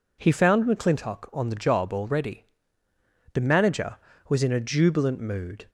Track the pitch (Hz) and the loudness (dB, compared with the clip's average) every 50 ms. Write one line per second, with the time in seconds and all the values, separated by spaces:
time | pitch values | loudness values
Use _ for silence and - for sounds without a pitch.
0 | _ _ _ _ - 170 151 - 180 180 196 226 220 247 220 - - 185 156 - | _ _ _ _ 0 0 2 4 4 4 4 4 2 0 -2 0 2 0 0 0
1 | - 117 101 - - - - 143 123 117 110 104 - 139 123 95 92 95 101 101 | -2 -8 -10 -10 -14 -12 -8 -6 -4 -4 -4 -2 0 0 2 2 0 -2 -4 -6
2 | 104 107 139 151 139 107 87 - _ _ _ _ _ _ _ _ _ _ _ _ | -4 -2 -4 -4 -4 -6 -12 -14 _ _ _ _ _ _ _ _ _ _ _ _
3 | _ _ _ _ _ - _ 127 123 131 147 180 208 208 151 - - 101 - _ | _ _ _ _ _ -6 _ -2 2 2 4 4 4 2 0 -2 -6 -8 -10 _
4 | _ _ - _ _ - 143 127 135 127 123 123 113 117 139 147 165 175 156 156 | _ _ -20 _ _ -4 0 0 0 0 0 -2 -4 -2 2 4 4 4 4 2
5 | 139 135 131 - 117 107 101 98 90 85 - - - _ | 0 0 -2 -4 -6 -6 -6 -6 -6 -8 -12 -14 -18 _